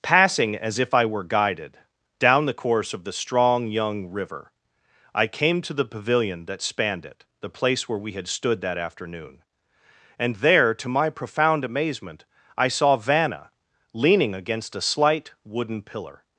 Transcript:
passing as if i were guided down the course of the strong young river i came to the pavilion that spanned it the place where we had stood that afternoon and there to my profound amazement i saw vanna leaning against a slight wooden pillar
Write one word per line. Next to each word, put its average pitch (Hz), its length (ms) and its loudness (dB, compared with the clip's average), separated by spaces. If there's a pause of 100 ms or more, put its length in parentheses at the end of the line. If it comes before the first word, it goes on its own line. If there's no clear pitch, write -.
passing 156 540 4
as 110 240 -4
if 127 160 2
i 117 100 6
were 107 180 -2
guided 90 540 0 (400)
down 135 300 4
the 127 80 -2
course 113 380 -2
of 95 100 -12
the 95 100 -10
strong 123 540 2
young 107 400 -4
river 87 440 -10 (640)
i 113 140 2
came 170 340 0
to 160 140 -10
the 139 100 0
pavilion 104 600 -2
that 98 160 -10
spanned 98 440 -4
it - 180 -20 (180)
the 98 100 -10
place 127 360 -2
where 113 100 -4
we 104 160 -8
had 92 140 -8
stood 113 340 -2
that 90 160 -4
afternoon 82 680 -12 (760)
and 120 200 -2
there 131 380 4
to - 120 -12
my 139 220 0
profound 151 560 0
amazement 120 600 -6 (320)
i 127 100 2
saw 139 300 4
vanna 117 540 0 (420)
leaning 135 400 4
against 107 420 -6
a 92 60 -4
slight 151 500 0 (140)
wooden 110 360 -6
pillar 87 420 -14 (140)